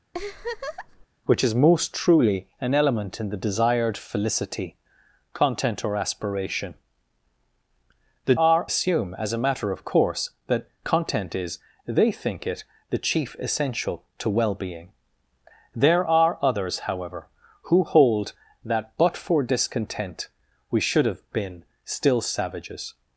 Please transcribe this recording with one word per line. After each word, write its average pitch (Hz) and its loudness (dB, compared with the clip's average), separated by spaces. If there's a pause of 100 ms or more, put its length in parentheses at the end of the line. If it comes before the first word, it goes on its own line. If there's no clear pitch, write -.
(1300)
Which 120 2
is 113 0
most 151 4
truly 113 4 (120)
an 127 -2
element 123 0
in 107 -4
the 101 -4
desired 113 0
felicity, 104 -4 (560)
content 123 -2
or 104 -2
aspiration? 98 -4 (1500)
The 135 4
are 165 4
assume, 120 -2
as 104 -4
a 113 -2
matter 131 -2
of 95 -6
course, - 0 (180)
that 117 -2 (140)
content 117 -2
is. 90 -4 (260)
They 139 2
think 95 -6
it 90 -4 (280)
the 117 0
chief - -4
essential 123 -4 (140)
to - -2
well 107 2
being. 90 -8 (840)
There 165 4
are 165 4
others, 101 0
however, 87 -6 (360)
who 180 4
hold 120 4 (320)
that 110 -2
but 170 2
for 156 2
discontent 110 -4 (420)
we 117 2
should 147 2
have 101 -2 (120)
been 92 -6 (180)
still 127 0
savages. 92 -8 (220)